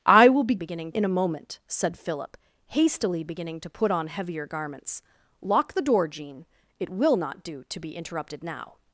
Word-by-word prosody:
"I 225 +4 +12
will 275 +2 +5
be 250 0 +2
beginning 165 -2 -8
in 210 +4 0
a - - +2
moment," 180 -5 -2
said - - -1
Philip, - - -7 0.3
hastily 220 - +2
beginning 165 0 -8
to 175 - -11
put 215 +5 0
on 165 -3 0
heavier 175 -5 -6
garments. 150 -3 -7 0.4
"Lock - - +2
the 380 - +1
door, 220 - +4
Jean. 145 -1 -13 0.3
It 185 - -4
will 260 - +3
not 180 +1 -5
do 145 -7 -10
to - - -6
be 160 -2 -10
interrupted 160 -3 -8
now." 165 -2 -9
170 Hz, 190 wpm, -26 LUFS, 160-200 Hz, 0.4 s, I